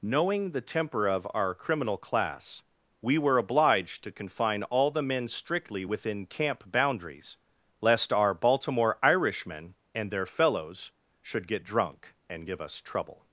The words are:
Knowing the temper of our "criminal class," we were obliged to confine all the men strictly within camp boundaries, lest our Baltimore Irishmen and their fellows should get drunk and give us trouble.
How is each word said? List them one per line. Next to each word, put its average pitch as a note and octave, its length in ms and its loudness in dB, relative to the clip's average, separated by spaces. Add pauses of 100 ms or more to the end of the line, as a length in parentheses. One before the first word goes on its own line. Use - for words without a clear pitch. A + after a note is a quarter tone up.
Knowing F3+ 460 0
the C#3+ 120 -4
temper C#3 460 -2
of F#2+ 240 0
our F#2+ 220 0
"criminal C3+ 420 -2
class," F2 680 -4 (400)
we C3+ 160 2
were C#3+ 180 4
obliged A2+ 680 2
to G#2 80 -10
confine G#2 520 -2
all C3 260 2
the D3 140 0
men C3 240 -2
strictly A2+ 580 -6
within G2+ 420 -4
camp - 460 -4
boundaries, G#2 640 -2 (460)
lest A2+ 320 4
our G#2 200 4
Baltimore A#2+ 720 2
Irishmen F#2+ 680 0 (200)
and G#2+ 160 -6
their F#2+ 160 -2
fellows F#2+ 680 -2 (300)
should F#2 260 -6
get G2 180 -4
drunk G2+ 520 -4 (140)
and E2 180 -10
give F2+ 160 -6
us D2+ 220 -10
trouble. - 400 -8 (120)